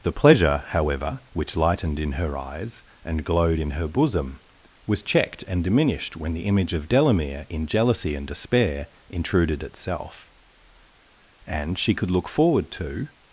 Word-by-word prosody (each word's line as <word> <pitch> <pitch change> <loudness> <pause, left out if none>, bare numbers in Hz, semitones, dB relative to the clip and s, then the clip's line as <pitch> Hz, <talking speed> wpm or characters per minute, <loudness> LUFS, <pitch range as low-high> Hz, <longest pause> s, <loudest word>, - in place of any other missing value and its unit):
The - - 0
pleasure, 70 +1 +6
however, 75 -4 -1
which - - -3
lightened 80 -2 0
in 75 -2 -3
her 80 -1 -3
eyes, 75 - -8 0.2
and 80 -2 -3
glowed 85 -1 +2
in 75 -2 -3
her 80 +2 -4
bosom, 75 - 0 0.5
was - - 0
checked - - +1
and 90 -2 -1
diminished 130 - +1
when 80 0 -5
the 85 - -7
image 100 -4 +1
of 80 -3 -3
Delamere, 85 - +2
in 80 -1 -5
jealousy 110 -5 +2
and 70 0 -7
despair, 75 - 0 0.2
intruded 85 -3 0
itself. - - -6 1.1
And 80 +4 -4
she - - +3
could 90 - -3
look 90 -1 0
forward 160 +2 +3
to - - -6
80 Hz, 155 wpm, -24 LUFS, 75-90 Hz, 1.1 s, pleasure